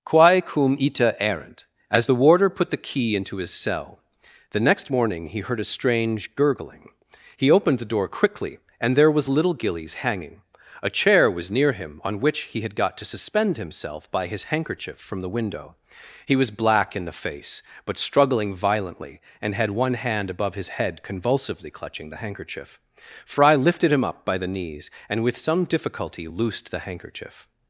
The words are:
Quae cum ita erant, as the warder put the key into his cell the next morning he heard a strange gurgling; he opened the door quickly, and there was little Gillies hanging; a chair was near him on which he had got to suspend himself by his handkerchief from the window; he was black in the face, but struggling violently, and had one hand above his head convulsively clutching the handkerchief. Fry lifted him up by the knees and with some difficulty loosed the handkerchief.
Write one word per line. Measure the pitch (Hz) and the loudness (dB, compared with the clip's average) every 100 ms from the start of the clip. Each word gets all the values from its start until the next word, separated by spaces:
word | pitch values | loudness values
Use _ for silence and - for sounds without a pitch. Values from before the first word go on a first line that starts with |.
Quae | - 160 165 185 | 4 8 8 8
cum | - 151 135 135 | 2 2 2 4
ita | 135 - 117 - | 0 4 2 4
erant, | 104 87 - - - _ _ | 0 0 -6 -20 -20 _ _
as | 113 113 | 2 4
the | |
warder | 123 139 180 196 | 6 6 6 4
put | 180 - | 0 -4
the | - | -4
key | - 143 117 | -4 -2 0
into | 101 98 98 | 0 -2 -6
his | 87 | -4
cell | - - 85 71 - _ _ - - _ | -4 -2 -4 -6 -18 _ _ -20 -20 _
the | 104 | 0
next | 123 202 - | 2 2 0
morning | 127 117 85 82 | 0 0 -2 -6
he | 98 | -8
heard | 92 117 | -6 -4
a | |
strange | 101 - 127 117 113 110 - | -4 0 0 2 0 -2 -6
gurgling; | - 147 131 69 - - _ _ _ - _ | 0 0 0 -8 -16 -20 _ _ _ -20 _
he | 135 | 4
opened | 185 190 127 | 6 4 0
the | 110 | 0
door | 110 92 | -2 -2
quickly, | - 208 - 80 - _ _ | 0 0 0 -8 -8 _ _
and | 120 131 | 0 4
there | 156 | 6
was | 151 135 | 4 0
little | 135 180 | 0 0
Gillies | 143 107 85 80 - | 0 -2 -4 -8 -6
hanging; | 127 101 73 - _ _ - - | -4 -4 -8 -16 _ _ -20 -8
a | 101 | -4
chair | - 196 196 127 | 0 4 6 4
was | 87 87 | 0 -4
near | 113 147 | 0 0
him | 98 80 76 | 0 -10 -8
on | - 104 | -6 -2
which | 139 - | -2 -2
he | - 117 | -8 -8
had | 104 98 | -6 -2
got | 98 - | -2 -2
to | |
suspend | - - - 214 214 135 | -8 -6 -2 0 0 -2
himself | 87 - - 76 _ | -6 -8 -8 -10 _
by | 95 90 | -4 -4
his | 104 - | -6 -4
handkerchief | 156 160 92 - - | -4 -4 -8 -10 -14
from | - 98 | -10 -8
the | 90 | -4
window; | 113 110 78 73 _ _ - - - - | -4 -4 -6 -14 _ _ -20 -20 -20 0
he | 135 | 2
was | 123 | 2
black | 104 113 107 95 101 | 2 4 4 2 -4
in | 87 | -8
the | |
face, | - - 71 - - - - | -8 -8 -8 -10 -10 -12 -12
but | - 98 | -8 -6
struggling | - 147 135 120 104 | 0 4 4 2 -2
violently, | 95 98 107 92 - 71 - _ _ | -2 0 0 -2 -10 -16 -16 _ _
and | 104 101 | -6 -2
had | 110 | -2
one | 101 127 120 | 0 -2 -2
hand | 120 107 95 | -2 -4 -4
above | 90 101 | -4 -4
his | 98 90 | -4 -8
head | - 104 80 | -4 -4 -4
convulsively | - 95 120 135 - 98 78 | -10 -6 0 0 -2 -8 -10
clutching | - - - 78 | -12 -12 -12 -12
the | 85 | -10
handkerchief. | 110 98 80 - - _ _ _ - - - | -10 -10 -12 -12 -14 _ _ _ -20 -20 -6
Fry | - 143 151 | 4 6 6
lifted | 143 - 165 | 4 2 2
him | 143 | 2
up | 98 - | 0 -4
by | - 95 | -4 -4
the | 90 | -2
knees | 95 85 73 - - - | -4 -6 -10 -14 -16 -6
and | 107 | -2
with | 117 - | -2 -2
some | - 170 | 0 0
difficulty | 175 156 - - 85 - 82 | 0 -2 -2 -6 -8 -8 -10
loosed | 85 117 - - | -2 -2 -2 -8
the | 87 | -8
handkerchief. | 98 87 - - - - _ _ | -8 -12 -12 -14 -16 -18 _ _